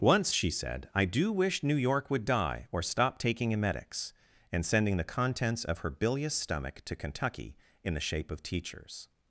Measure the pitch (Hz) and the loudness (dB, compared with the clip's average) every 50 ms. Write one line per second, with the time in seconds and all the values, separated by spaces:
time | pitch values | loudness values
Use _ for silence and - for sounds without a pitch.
0 | 101 120 175 208 185 - - - - 87 - - - 60 60 64 65 - - 98 | 8 8 6 6 4 0 0 2 0 0 0 -2 -6 -6 -6 -8 -10 -2 2 2
1 | 98 90 92 120 180 220 214 190 185 190 180 - - 143 151 143 123 123 135 139 | 2 2 2 2 2 2 2 2 0 0 0 0 0 0 2 2 2 2 2 0
2 | 139 - 139 127 104 131 127 113 90 71 60 58 - - - 87 82 - - - | 0 0 -2 0 2 2 2 2 2 0 -2 -4 -8 -4 -4 -2 -2 -2 2 2
3 | 123 131 - - - 117 113 - 123 117 110 107 104 101 - - - _ - - | 2 2 0 0 0 0 0 2 0 0 2 2 2 0 0 -2 -6 _ -10 -10
4 | - - - _ _ _ _ - _ _ - 87 82 - - 107 107 104 98 87 | -10 -10 -14 _ _ _ _ -20 _ _ -2 0 2 4 4 4 4 4 2 2
5 | 80 - - - 123 127 127 - 127 113 117 113 - - 85 - - 80 71 - | 0 -2 -2 -2 0 0 0 0 0 0 0 -2 -2 -4 -4 -2 -2 -6 -2 0
6 | 107 113 131 139 147 156 - - - - 87 73 67 65 - - _ - - - | 0 0 2 0 -2 -2 -2 -4 -2 -2 -2 -2 -2 -6 -8 -10 _ -10 -8 -6
7 | - 76 73 - 139 123 - - 57 55 - - _ - _ _ - 95 80 73 | -6 -8 -4 -4 -4 -4 -4 -6 -12 -12 -12 -16 _ -20 _ _ -4 -2 -2 -2
8 | - - - 78 76 - 76 76 - - 92 87 - - - - - - - - | -2 -2 -2 -4 -2 -4 -8 -8 -6 -4 -4 -4 -4 -6 -12 -14 -16 -16 -16 -16
9 | - _ _ _ _ _ | -16 _ _ _ _ _